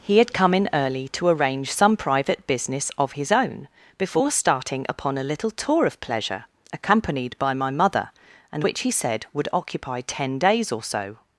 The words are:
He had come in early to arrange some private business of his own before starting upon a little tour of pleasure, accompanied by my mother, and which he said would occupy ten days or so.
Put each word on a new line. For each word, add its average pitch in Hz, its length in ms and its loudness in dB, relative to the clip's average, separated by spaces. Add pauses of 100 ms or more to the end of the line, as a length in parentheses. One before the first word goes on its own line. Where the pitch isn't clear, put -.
He 202 140 6
had 226 160 6
come 185 220 6
in 196 180 4
early 135 360 0
to - 180 0
arrange 139 440 2
some 208 240 6
private 139 520 0
business 135 500 -2
of 139 140 0
his 143 200 -4
own 208 360 0 (320)
before 240 320 2
starting 135 580 0
upon 135 260 -2
a 135 80 -2
little 151 280 -2
tour 302 340 2
of - 160 -2
pleasure, 110 460 -4 (260)
accompanied 143 680 -4
by 135 140 -2
my 135 180 -4
mother, 147 400 -2 (400)
and 151 140 -6
which - 220 -4
he 254 100 -2
said 117 420 -4
would 143 200 -4
occupy 135 480 -6
ten 135 380 -6
days 202 340 2
or 113 100 -6
so. 104 360 -6 (200)